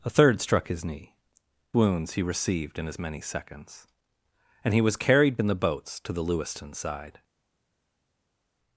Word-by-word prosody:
A - - -3
third 140 -9 +6
struck - - +1
his 85 -1 -5
knee. 75 -4 -10 0.6
Wounds 95 -8 +2
he 100 - -1
received 85 -3 -2
in 80 - -5
as 80 - -9
many 80 -4 -7
seconds; - - -10 0.8
and - - +1
he 115 - +6
was 110 -2 +3
carried 135 +2 +5
in 105 - +2
the 100 - +1
boats 90 - -3
to - - -7
the 85 -1 -4
Lewiston 80 -3 -4
side. 75 -1 -8
85 Hz, 155 wpm, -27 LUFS, 80-110 Hz, 0.8 s, third